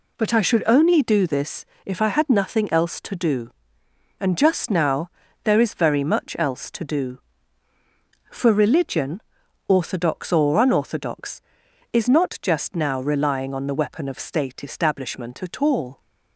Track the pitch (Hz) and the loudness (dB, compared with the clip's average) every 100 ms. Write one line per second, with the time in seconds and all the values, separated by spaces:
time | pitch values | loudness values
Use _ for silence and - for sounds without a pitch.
0 | _ _ 226 226 185 226 - 254 330 349 | _ _ 0 0 2 2 4 4 6 4
1 | 247 208 185 143 147 - - _ - 185 | 4 2 4 0 -2 -10 -18 _ -8 -2
2 | 214 240 311 208 190 220 208 165 165 - | 0 0 2 2 2 -2 2 0 0 -4
3 | - 180 170 131 117 _ _ _ _ _ | -10 -4 -2 -2 -4 _ _ _ _ _
4 | _ _ 185 175 302 320 - 185 147 135 | _ _ -2 2 2 0 -2 0 2 0
5 | 170 _ _ _ - 214 233 - 160 147 | -4 _ _ _ 0 2 2 2 2 2
6 | 143 202 - - 151 127 - - 151 147 | 0 -2 -4 -2 -2 -2 -12 -10 -6 -4
7 | 127 131 _ _ _ _ _ _ _ _ | -4 -8 _ _ _ _ _ _ _ _
8 | _ _ _ - 233 208 208 311 349 165 | _ _ _ 0 2 4 4 2 0 -2
9 | 135 185 _ _ _ _ - 185 175 180 | -4 -8 _ _ _ _ 0 0 2 -2
10 | 170 - - 170 147 160 262 175 - 151 | -2 -4 -2 2 2 2 4 2 -2 -6
11 | 131 - - - _ _ _ _ _ 240 | -6 -10 -14 -16 _ _ _ _ _ -2
12 | 220 285 349 - - 156 - 175 151 135 | 4 2 2 -4 -2 -2 -2 -4 -2 -2
13 | 131 147 147 135 135 135 139 143 143 - | -2 0 0 -2 -4 -4 -4 -2 -4 -4
14 | 139 131 - 160 135 - 139 - 160 147 | -8 -8 -6 -4 -4 -8 -14 -2 -2 -2
15 | 131 - 120 - - - 302 233 127 131 | -8 -8 -10 -10 -12 -2 0 0 -4 -12
16 | _ _ _ | _ _ _